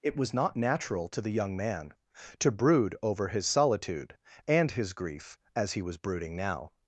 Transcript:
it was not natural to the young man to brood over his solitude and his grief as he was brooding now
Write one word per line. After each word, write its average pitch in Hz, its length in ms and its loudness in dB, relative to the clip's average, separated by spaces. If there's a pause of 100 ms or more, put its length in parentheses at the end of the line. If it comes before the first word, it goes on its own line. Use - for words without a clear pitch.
it 147 120 -2
was 135 180 0
not 131 220 0
natural 117 540 0
to - 120 -4
the 107 100 -2
young 101 240 0
man 92 380 -4 (460)
to 147 120 4
brood 117 520 4
over 101 240 0
his 98 200 -2
solitude 104 680 2 (300)
and 160 240 4
his 98 220 -2
grief 78 440 -8 (180)
as 104 180 0
he 107 80 -2
was 87 160 -4
brooding 85 380 -4
now 87 360 -4 (160)